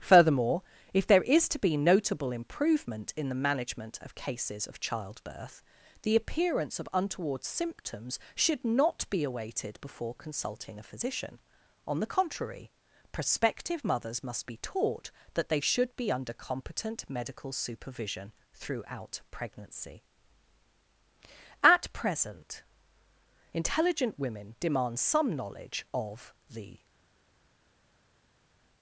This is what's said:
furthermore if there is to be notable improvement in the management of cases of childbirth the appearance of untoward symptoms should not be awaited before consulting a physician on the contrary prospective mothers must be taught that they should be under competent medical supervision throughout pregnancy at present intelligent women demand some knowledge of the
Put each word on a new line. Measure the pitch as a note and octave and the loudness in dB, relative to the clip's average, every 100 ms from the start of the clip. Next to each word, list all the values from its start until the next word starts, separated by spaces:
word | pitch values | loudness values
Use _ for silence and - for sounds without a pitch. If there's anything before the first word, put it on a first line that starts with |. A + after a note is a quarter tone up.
furthermore | - F3+ D#3 C#3 A#2 E3+ - - - | 12 10 12 4 2 -2 -4 -20 -2
if | F#3+ - | 0 6
there | F#3+ | 6
is | - D#4 - | 8 4 4
to | - | 0
be | F#3 D3 | 2 4
notable | D#3 G3 - D#3+ C3 | 6 6 6 -2 -2
improvement | A#2+ A#2+ - D#4+ D#4 - A3 G3+ | -4 -8 -2 2 2 0 -8 -6
in | - C#3 | -4 -2
the | |
management | B2+ C#3+ C#3 B2 - A2 - | 0 0 0 -4 -8 -10 -12
of | - | -14
cases | - - A#2+ - G#2 - | -8 -8 -6 -6 -6 -8
of | - | -6
childbirth | - A2+ G2 - - - B2 - _ - - - | -4 -4 -6 -12 -12 -12 -12 -14 _ -20 -20 -6
the | G#3+ | 2
appearance | A3 - - F4 C4 D3+ - | 2 2 0 2 0 -2 -6
of | D#3 | -2
untoward | F#3 F#3+ - D#3+ C3 | -2 -2 -4 -4 -4
symptoms | - - E4+ - - G#2 A#2+ - - | -6 -4 -6 -6 -12 -10 -10 -10 -10
should | - - D4 | 0 0 2
not | A3+ A#3 D#4 - - | 2 4 2 0 -2
be | F#3 | 0
awaited | C#3+ B2 A2+ - G#2 - | 0 -2 -6 -6 -8 -10
before | C#3 - A#2 | -14 -6 -8
consulting | A#2 D#3 D3+ G#2+ G#2+ - G#2 | -6 -8 -6 -6 -6 -12 -12
a | |
physician | - A2 C4+ - - - _ _ _ _ | -14 -6 -4 -4 -8 -12 _ _ _ _
on | - D3 | -4 -2
the | G#3+ | 0
contrary | - F4 - A#2 G#2 A2+ _ _ _ _ | 0 0 -2 -6 -6 -16 _ _ _ _
prospective | - - - A3+ - - E4+ | -4 -2 2 2 0 -4 -4
mothers | F#3+ B2+ A2+ A#2 | 0 -2 -2 -8
must | B2+ A#2+ - | -6 -8 -10
be | A2+ | -10
taught | - F#4+ F3 A2+ - - - | -6 0 0 0 -10 -18 -4
that | - - | -2 0
they | D3+ | 0
should | - - B3 | 2 2 0
be | - A#3 | 0 -2
under | C3 B2 | -2 -2
competent | - - C3 - - G#3+ A3+ - | -8 -6 -6 -4 -8 -6 -8 -6
medical | C3 A#2 - C3+ | -6 -6 -8 -8
supervision | - - A2+ - B2+ G#2 - G2+ _ _ | -6 -6 -8 -10 -6 -6 -6 -10 _ _
throughout | - - B2+ - A#2 - - - | -14 -6 -6 -6 -12 -10 -12 -12
pregnancy | - A#2 - G#2 - D#2 D2 _ _ _ _ _ _ _ _ _ _ _ _ - - - - | -10 -10 -10 -14 -12 -12 -14 _ _ _ _ _ _ _ _ _ _ _ _ -20 -20 -20 6
at | D4+ F4 - | 8 8 2
present | - G#3+ D#3+ - F2 - - _ _ _ _ _ _ _ _ _ | -4 -4 -2 -6 -6 -16 -18 _ _ _ _ _ _ _ _ _
intelligent | E3+ E3 - E4+ - A#3+ - | -4 0 2 2 2 -2 -2
women | C3 G#2+ G2+ A#2 | -6 -6 -12 -4
demand | E3+ C#3 B2 A#2 | 0 2 0 -2
some | - D4+ C#4+ | 2 2 2
knowledge | D3 G2+ F#2 F2+ - - | 0 -4 -10 -10 -10 -4
of | C3 G#2+ G#2+ - _ _ | -4 -4 -8 -16 _ _
the | A2+ G2 - _ _ _ _ _ _ _ _ _ _ _ _ _ _ _ _ _ _ _ _ | -12 -12 -16 _ _ _ _ _ _ _ _ _ _ _ _ _ _ _ _ _ _ _ _